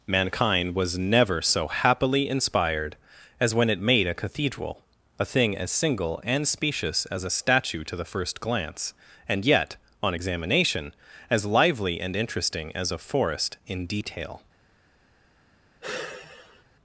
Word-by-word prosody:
Mankind 95 -1 +2
was 90 -1 -1
never 95 -2 +4
so - - +3
happily 135 +2 +3
inspired 80 - 0 0.4
as 120 -2 +2
when 120 -1 +4
it 105 -4 +1
made 105 -2 +5
a 85 - -2
cathedral: 135 +6 -5 0.4
a - - +1
thing 115 -6 +2
as 90 -1 -5
single 110 - 0
and 140 +6 0
specious 150 0 0
as 95 - -6
a 95 - -5
statue 125 -5 +2
to - - -8
the - - -6
first - - -5
glance, - - -4 0.4
and 100 -1 -1
yet, - - +4 0.2
on 100 -4 0
examination, 90 - 0 0.3
as 105 -2 +2
lively 105 - +3
and 90 +1 -5
interesting 90 -7 -2
as 90 -1 -2
a - - -4
forest - - -1
in 90 -2 -6
detail. 105 +3 -7
100 Hz, 135 wpm, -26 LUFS, 90-125 Hz, 0.4 s, made